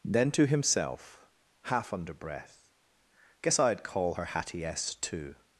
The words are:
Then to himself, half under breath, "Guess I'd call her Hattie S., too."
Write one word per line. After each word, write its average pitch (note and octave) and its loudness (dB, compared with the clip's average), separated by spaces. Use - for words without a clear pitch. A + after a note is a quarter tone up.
Then B2 4
to D3+ 6
himself, A#2 0
half A#2+ 0
under F2 -6
breath, - -12
"Guess - 2
I'd A#2 4
call F2 0
her F2 -2
Hattie E2+ -4
S., D#2+ -4
too." D2 -6